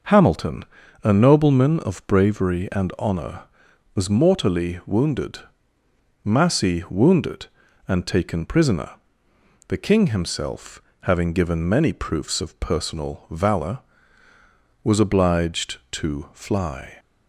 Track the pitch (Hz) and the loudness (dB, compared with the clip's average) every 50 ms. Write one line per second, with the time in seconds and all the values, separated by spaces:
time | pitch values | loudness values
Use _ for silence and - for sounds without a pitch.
0 | _ - 202 214 175 101 78 - - 85 67 - - _ _ - - - _ _ | _ 4 6 6 6 6 4 0 -6 -8 -8 -10 -14 _ _ -20 -20 -20 _ _
1 | - 113 101 98 117 135 151 156 151 147 139 127 127 143 160 165 - 101 92 - | 0 2 4 6 8 6 6 6 6 4 4 4 4 2 2 0 -2 -6 -8 -8
2 | _ - 104 95 98 104 104 - 95 92 90 87 92 - - 101 95 87 - - | _ 2 4 4 4 4 2 0 -2 -2 -2 -4 -6 -4 -4 -2 -2 -2 -4 -4
3 | - 110 95 87 69 - 92 - - _ _ _ _ _ _ _ _ _ _ 104 | -4 -4 -4 -4 -6 -8 -12 -14 -18 _ _ _ _ _ _ _ _ _ _ -6
4 | 92 95 104 113 156 180 190 - - 107 87 87 87 87 87 87 - - 98 107 | -2 0 2 4 4 4 2 2 0 0 0 0 -2 -4 -6 -10 -8 -2 0 0
5 | 139 156 135 - - 53 - - - _ _ _ _ _ _ _ _ _ _ _ | 0 0 -2 -4 -6 -8 -10 -18 -20 _ _ _ _ _ _ _ _ _ _ _
6 | _ _ _ _ _ 101 107 135 175 175 - - - 92 87 85 82 - - 92 | _ _ _ _ _ 0 2 2 2 0 0 -2 -2 -2 -2 -4 -6 -6 0 2
7 | 120 170 190 151 - - - - - _ _ _ _ _ _ _ _ - 95 90 | 4 4 4 2 0 -4 -10 -12 -16 _ _ _ _ _ _ _ _ -2 -2 -2
8 | 85 - - 95 82 - - 82 80 - - 160 165 139 98 73 57 - - _ | -2 0 -2 -2 -2 0 -6 -6 -6 -2 0 0 2 2 0 -2 -4 -10 -14 _
9 | _ _ _ _ _ _ _ _ _ _ _ _ _ - 95 90 - - 202 226 | _ _ _ _ _ _ _ _ _ _ _ _ _ -8 -8 -8 0 2 2 4
10 | 208 139 110 95 85 - - - 73 67 57 - - - - - _ _ _ _ | 4 2 0 -2 -2 -4 -6 -6 -6 -8 -8 -10 -14 -20 -20 -20 _ _ _ _
11 | - - 92 85 87 85 82 92 87 82 85 82 82 87 104 139 165 123 87 - | -2 0 0 2 0 0 0 0 0 0 0 -2 0 0 0 2 2 0 -2 -4
12 | - - - 73 - - - - - - _ _ - - 90 76 - - - 82 | -6 -4 -4 -6 -4 -6 -6 -8 -8 -10 _ _ -4 -4 -4 -4 -4 -6 -8 -8
13 | 73 71 71 - _ _ 82 82 95 104 107 87 71 87 113 - _ _ _ _ | -8 -8 -10 -12 _ _ -6 -2 0 0 0 -2 -4 -6 -8 -10 _ _ _ _
14 | _ _ _ _ _ _ _ _ _ _ _ _ _ _ _ _ _ 113 104 101 | _ _ _ _ _ _ _ _ _ _ _ _ _ _ _ _ _ 0 2 2
15 | 107 98 104 95 90 87 87 85 85 82 82 - - - - - _ _ - - | 2 2 2 2 2 2 2 0 -2 -2 -4 -8 -10 -10 -12 -18 _ _ -10 -6
16 | - 80 73 71 - - _ - - - 107 101 92 80 69 65 65 - - - | -6 -6 -6 -6 -10 -14 _ -20 -6 -4 -4 -4 -4 -6 -8 -12 -14 -18 -20 -20
17 | _ _ _ _ _ | _ _ _ _ _